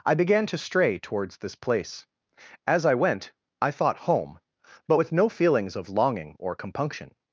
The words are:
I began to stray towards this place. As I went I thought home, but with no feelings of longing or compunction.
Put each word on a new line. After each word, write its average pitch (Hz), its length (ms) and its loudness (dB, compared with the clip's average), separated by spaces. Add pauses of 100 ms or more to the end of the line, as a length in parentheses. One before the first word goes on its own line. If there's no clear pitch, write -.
I 151 80 4
began 190 340 2
to 180 100 -6
stray 131 420 0
towards 101 380 -6
this 98 180 -10
place. - 500 -4 (600)
As 156 200 2
I 139 100 4
went 123 360 0 (300)
I 135 100 0
thought 143 260 0
home, 80 420 -2 (480)
but 156 120 4
with 160 160 0
no 190 160 4
feelings 127 460 0
of 98 140 -8
longing 98 500 -2
or 90 160 -6
compunction. 104 580 -8 (200)